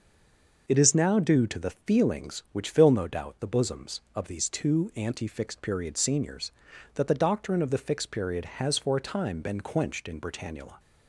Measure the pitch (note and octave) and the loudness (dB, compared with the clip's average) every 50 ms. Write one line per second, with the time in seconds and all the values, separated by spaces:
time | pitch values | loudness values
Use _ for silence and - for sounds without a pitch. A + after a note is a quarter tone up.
0 | _ _ _ _ _ _ _ _ _ _ _ _ _ - C3+ C3+ C#3+ - - D#3+ | _ _ _ _ _ _ _ _ _ _ _ _ _ 2 4 6 6 6 6 4
1 | E3 F#3 G#3 A3 D#3+ F3+ D#3+ C3 A#2 G#2+ - F2 F2 F2+ - _ _ - G#3 A#3+ | 4 4 2 2 4 6 6 6 4 2 -2 -6 -6 -6 -8 _ _ 2 4 4
2 | A3+ B2 E2 C#2 C2+ C#2+ - - _ _ - G2+ G2 - - - D#3+ D3+ C3 G#2 | 4 4 2 -2 -8 -10 -12 -14 _ _ -6 -6 -6 0 6 6 8 8 8 4
3 | E2+ D#2+ - D#2+ D2 D2 - _ - F#2 A#2+ B2 B2+ - D#2+ C2 C2 - - - | 0 -4 -6 -6 -8 -8 -8 _ -8 -2 0 0 0 0 -4 -10 -10 -12 -12 -14
4 | _ _ _ G#2+ F#2+ - F2+ D#2 - - - - - D3 D3+ D#3+ F3 A3 _ - | _ _ _ -8 -8 -8 -6 -6 -6 -6 -4 -2 0 2 2 2 0 -2 _ -4
5 | G#2+ A2+ - - A2+ G#2+ - - A2+ - - _ - A2+ G2 F#2 F2 D#2+ D2+ - | -4 -4 -2 -4 -6 -6 -4 -6 -6 -6 -6 _ -4 -4 -2 -2 -4 -4 -2 -2
6 | - B2+ C#3 D3 C3 - C2+ - - - _ _ _ - - - - - _ - | 0 0 0 0 -2 -4 -6 -12 -14 -14 _ _ _ -20 -20 -20 -20 -10 _ -2
7 | C#3 - D3+ C3 D#3+ E3 G#3 - - - F#3 F3+ D#3 B2+ C3+ - - - D3+ - | 0 0 2 2 4 2 2 0 -2 -2 0 0 2 0 0 -2 -2 -4 -4 -4
8 | - - - A2+ F#2+ F2+ F2+ F2 D#2+ D#2+ - - C3 C#3+ C#3+ - - C#3 C3+ C3+ | -4 -6 -4 -4 -2 -2 -2 -4 -6 -6 -6 -4 -2 -2 -2 -2 0 0 0 0
9 | C3+ - - G3+ F#3 A2+ F2 E2 D#2 G2+ G2+ G2 - - - D#3+ C#3 - - - | -2 -4 -4 -4 -2 -2 -4 -4 -4 -4 -6 -4 -6 -2 0 0 0 0 -4 -8
10 | _ - E2 D2+ D2+ F2 - - F#2+ E2+ D#2+ C#2+ C2+ - - - _ _ _ _ | _ -10 -10 -8 -8 -8 -8 -8 -10 -10 -10 -10 -12 -14 -18 -20 _ _ _ _
11 | _ | _